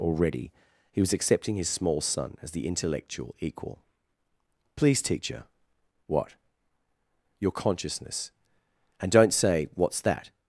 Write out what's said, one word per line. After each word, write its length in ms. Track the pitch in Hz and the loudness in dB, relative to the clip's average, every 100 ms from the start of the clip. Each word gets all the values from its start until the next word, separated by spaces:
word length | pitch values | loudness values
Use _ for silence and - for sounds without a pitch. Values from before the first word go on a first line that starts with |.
Already, 500 | 85 80 82 62 62 _ _ _ _ | 0 2 0 0 -10 _ _ _ _
he 100 | - | 0
was 120 | 92 | 2
accepting 420 | 98 - 110 - 101 | 2 2 2 2 -4
his 140 | 85 | -4
small 300 | - 90 76 | -2 0 0
son 360 | - - 64 - | -2 -4 -6 -10
as 100 | 76 | -10
the 140 | 85 71 | -6 -4
intellectual 720 | 90 85 73 - - 60 - | -2 -2 -4 -6 -12 -12 -8
equal. 440 | 82 - - - _ _ _ _ _ _ _ _ _ - | -8 -8 -12 -12 _ _ _ _ _ _ _ _ _ 2
"Please, 260 | 151 135 | 4 4
teacher; 440 | - 82 - - - _ _ _ _ _ - | 0 -4 -4 -10 -14 _ _ _ _ _ -2
what?" 280 | 76 - - _ _ _ _ _ _ _ _ _ _ | -2 -2 -14 _ _ _ _ _ _ _ _ _ _
"Your 140 | 98 | -2
consciousness. 800 | - 110 87 76 - - - - _ _ _ _ _ _ _ | 0 -2 -2 -6 -10 -10 -12 -12 _ _ _ _ _ _ _
And 120 | 95 | 6
don't 220 | 110 113 | 8 8
say, 340 | - 104 82 71 - | 4 2 2 -2 -2
'What's 260 | 90 - | -2 0
that?' 300 | 107 80 - _ | -2 -2 -6 _